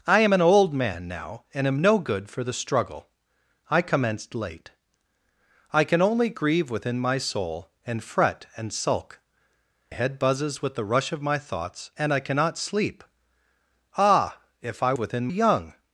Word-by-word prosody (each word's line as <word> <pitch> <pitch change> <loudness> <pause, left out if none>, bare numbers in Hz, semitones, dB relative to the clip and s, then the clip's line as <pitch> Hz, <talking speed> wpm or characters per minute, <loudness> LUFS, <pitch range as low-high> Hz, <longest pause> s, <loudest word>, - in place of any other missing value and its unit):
I 200 +4 +7
am 215 -3 +6
an 190 - +5
old 190 0 +7
man 105 -10 -3
now 90 +7 -10
and 135 -1 -1
am 135 +1 0
no 210 +6 +6
good 100 - -4
for 125 - -6
the 125 0 -5
struggle. - - -2 0.6
I 165 +3 +5
commenced 115 -11 -2
late. 105 -9 -8 1.0
I 155 +1 +5
can 170 +3 +2
only 230 +5 +3
grieve 160 - 0
within 120 +3 -3
my 130 +1 0
soul, 85 -11 -4 0.2
and 115 -2 -5
fret - - 0
and 110 -3 -8
sulk. - - -3 0.7
Head 130 +4 -3
buzzes 140 +1 0
with 135 -2 -4
the 115 - -4
rush 135 +5 +1
of 165 -3 -6
my 145 0 0
thoughts 95 - -8
and 150 -1 0
I 140 - +3
cannot 145 +5 0
sleep.... 200 +4 -2 0.9
Ah! - - +4 0.2
If - - -9
I 125 0 +3
within 120 +3 -3
young!" 190 - +1
135 Hz, 165 wpm, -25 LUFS, 115-165 Hz, 1.0 s, I